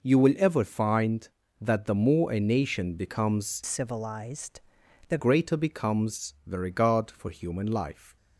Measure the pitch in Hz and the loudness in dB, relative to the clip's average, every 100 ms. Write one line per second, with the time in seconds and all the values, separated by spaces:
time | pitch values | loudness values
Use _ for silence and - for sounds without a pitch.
0 | 127 131 135 156 190 160 104 - 107 110 | 4 6 6 6 2 2 -2 -2 0 2
1 | 110 110 - _ _ _ 110 110 104 101 | 2 -2 -6 _ _ _ -2 -2 0 2
2 | 117 156 170 110 104 123 139 - 90 85 | 4 2 2 0 2 2 0 -4 -4 -6
3 | 92 - 107 107 104 - - - 123 113 | -6 -2 0 0 -2 -8 -8 -6 -6 -6
4 | 110 110 110 147 - - _ _ _ _ | -6 -8 -10 -12 -14 -18 _ _ _ _
5 | - 160 120 151 170 156 156 - 110 107 | -6 0 4 4 2 -2 -2 -2 0 0
6 | 107 - - _ - 90 92 92 113 113 | 0 -4 -14 _ -10 -6 -4 2 2 2
7 | 110 - 110 92 87 87 104 110 76 - | -2 -10 -12 -8 -8 -4 -2 -2 -4 -12
8 | - _ _ | -20 _ _